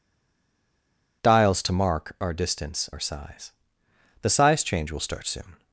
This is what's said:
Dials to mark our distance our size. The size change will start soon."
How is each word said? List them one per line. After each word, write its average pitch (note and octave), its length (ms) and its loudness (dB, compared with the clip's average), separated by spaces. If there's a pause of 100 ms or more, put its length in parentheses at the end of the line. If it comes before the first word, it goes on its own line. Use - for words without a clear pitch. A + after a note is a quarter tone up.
(1200)
Dials A2 420 6
to - 80 -2
mark F2+ 480 -2
our F2+ 120 -4
distance - 580 -6
our - 100 -14
size. - 520 -12 (720)
The A2 80 0
size D3 340 4
change D#2 260 -2
will D2+ 120 -6
start - 260 -8
soon." - 280 -12 (160)